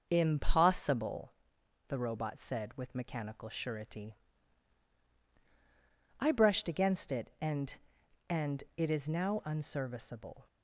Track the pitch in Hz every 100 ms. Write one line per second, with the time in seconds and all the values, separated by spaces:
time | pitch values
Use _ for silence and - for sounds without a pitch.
0 | _ 170 160 151 - 165 175 180 - 123
1 | 110 101 - _ _ _ _ _ _ 135
2 | 120 113 110 - - 120 107 - 127 127
3 | 123 123 107 - 110 - 127 110 107 107
4 | 107 - _ _ _ _ _ _ _ _
5 | _ _ _ _ _ _ _ _ _ _
6 | _ - 285 247 214 - - 160 190 190
7 | - 127 - _ 156 147 135 - - _
8 | _ _ _ 165 147 139 - - 160 151
9 | 139 165 190 214 156 156 147 147 131 120
10 | - 110 90 - - _